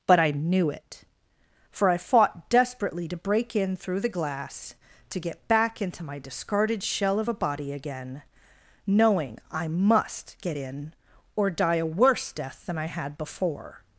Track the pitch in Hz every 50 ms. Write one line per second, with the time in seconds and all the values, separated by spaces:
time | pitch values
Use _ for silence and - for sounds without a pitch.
0 | _ - 180 170 160 156 143 143 156 170 185 185 175 151 139 - _ _ - -
1 | - _ _ _ _ _ _ _ _ _ _ _ _ _ - - 208 185 175 175
2 | - - - 233 214 - - 170 - _ - 240 254 247 - - 208 180 - 175
3 | 175 156 180 170 - 196 208 220 240 - - 214 196 190 185 - - - 180 196
4 | 190 233 180 180 160 147 139 135 139 - - - - - - _ _ - - -
5 | - _ - 180 156 170 - _ _ _ 226 220 226 226 226 - 202 180 - -
6 | 170 143 143 143 139 135 - - - - 208 202 214 214 226 202 - - - -
7 | 202 196 196 214 220 233 220 - 185 151 143 139 147 139 143 143 - 151 135 131
8 | 127 127 131 - - _ _ _ _ _ _ _ _ _ _ _ _ - 196 208
9 | 226 226 208 175 147 127 107 - _ _ - 160 165 156 160 175 190 208 226 202
10 | - - - - - - - _ - 180 151 147 135 131 135 143 143 156 - _
11 | _ _ _ - _ _ _ 214 202 196 170 - 190 165 170 165 165 160 160 175
12 | 240 269 240 - - - - - 135 131 - - - - 170 160 156 170 - 165
13 | 139 143 147 - 156 - - - 190 170 147 139 - 71 71 - _ _ _